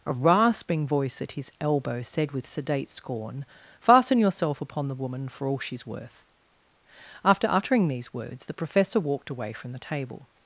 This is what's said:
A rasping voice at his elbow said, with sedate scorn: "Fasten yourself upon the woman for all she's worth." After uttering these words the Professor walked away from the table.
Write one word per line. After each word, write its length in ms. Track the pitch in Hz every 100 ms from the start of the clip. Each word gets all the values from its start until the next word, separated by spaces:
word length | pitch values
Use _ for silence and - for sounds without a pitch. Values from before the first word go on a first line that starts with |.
A 80 | -
rasping 720 | 127 147 185 233 220 - 160 143
voice 340 | 143 135 -
at 120 | -
his 180 | - 131 _
elbow 400 | 151 147 131 120
said, 300 | 120 - 151
with 160 | 135 -
sedate 420 | - 135 139 -
scorn: 560 | - - 120 110 127 143 - - -
"Fasten 380 | - 247 247 247
yourself 420 | 208 - 156 143
upon 280 | 139 - 139
the 80 |
woman 340 | 131 131 127 135
for 180 | - 135
all 120 | 135
she's 260 | - 123
worth." 400 | 113 113 113 - _ _ _ _ _ _ _ - - -
After 240 | 190 196 226
uttering 400 | 185 - 247 170
these 240 | 127 117
words 340 | 127 113 131
the 80 | -
Professor 460 | - - 196 190 226
walked 300 | 147 139 -
away 240 | 123 107
from 200 | 110 123
the 120 | 127
table. 420 | - 147 131 135 139 _